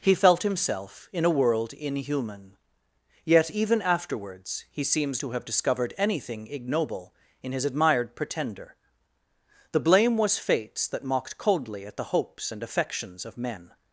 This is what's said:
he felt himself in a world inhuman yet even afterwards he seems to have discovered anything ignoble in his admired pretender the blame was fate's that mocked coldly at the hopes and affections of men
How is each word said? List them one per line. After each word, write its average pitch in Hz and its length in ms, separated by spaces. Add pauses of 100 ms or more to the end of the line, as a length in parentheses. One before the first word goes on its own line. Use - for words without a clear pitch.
he 190 140
felt 180 260
himself 110 720
in 175 100
a 170 120
world 117 380
inhuman 127 800 (720)
yet 160 280
even 208 320
afterwards 104 880
he 143 120
seems 139 380
to 131 100
have 120 140
discovered 123 520
anything 131 520
ignoble 123 640 (280)
in 127 120
his 131 120
admired 139 520
pretender 120 580 (960)
the 151 100
blame 208 360
was 214 200
fate's - 520
that 139 160
mocked 131 340
coldly 113 480
at 107 100
the - 140
hopes - 420
and 107 120
affections 113 640
of 110 100
men 110 340 (220)